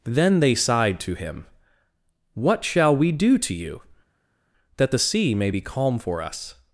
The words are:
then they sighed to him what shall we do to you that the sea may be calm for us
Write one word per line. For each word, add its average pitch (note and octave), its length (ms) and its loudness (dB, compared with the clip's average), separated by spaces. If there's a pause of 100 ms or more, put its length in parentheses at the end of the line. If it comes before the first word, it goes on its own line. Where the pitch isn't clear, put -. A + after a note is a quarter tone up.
then E3+ 360 2
they C#3 160 4
sighed A2+ 460 0
to F2+ 120 -6
him D#2+ 320 -10 (880)
what F#3 320 -2
shall D3+ 300 4
we D#3 160 2
do G#3 260 2
to - 160 -4
you E2+ 300 -10 (920)
that C3 160 0
the B2+ 80 0
sea E3 380 0
may G2+ 160 0
be F#2+ 100 -2
calm C3 400 -2
for F2 240 -6
us - 360 -12 (160)